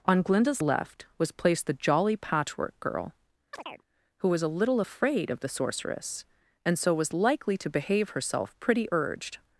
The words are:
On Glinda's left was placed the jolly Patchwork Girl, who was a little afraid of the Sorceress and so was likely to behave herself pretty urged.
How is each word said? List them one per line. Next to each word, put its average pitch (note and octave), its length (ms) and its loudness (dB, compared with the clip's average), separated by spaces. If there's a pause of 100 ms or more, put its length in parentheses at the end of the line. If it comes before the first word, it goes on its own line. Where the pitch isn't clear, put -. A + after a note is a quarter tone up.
On F#3 180 6
Glinda's A3+ 400 2
left - 460 -2 (100)
was - 160 0
placed - 340 0
the D3 60 -2
jolly E3+ 420 2
Patchwork - 640 -4
Girl, - 360 -4 (1040)
who F#3+ 120 0
was F3 120 2
a E3 60 0
little A3 340 2
afraid A#3+ 500 0
of - 120 -4
the C3+ 80 -6
Sorceress - 760 -6 (380)
and E3+ 140 0
so F3 160 2
was D#3+ 200 0
likely G3+ 440 2
to - 140 -6
behave G3 400 0
herself B2+ 480 -4
pretty A#3 320 0
urged. - 480 -4 (200)